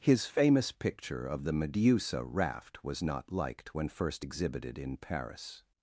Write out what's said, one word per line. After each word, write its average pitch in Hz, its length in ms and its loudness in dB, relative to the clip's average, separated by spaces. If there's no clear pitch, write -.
His 131 220 6
famous 143 460 4
picture - 560 -4
of 69 160 -4
the 78 100 0
"Medusa 78 680 2
Raft" 64 600 -4
was 71 200 -4
not 73 280 -2
liked 73 440 -6
when 78 120 -2
first - 380 -4
exhibited 65 560 -4
in 67 160 -6
Paris. - 720 -8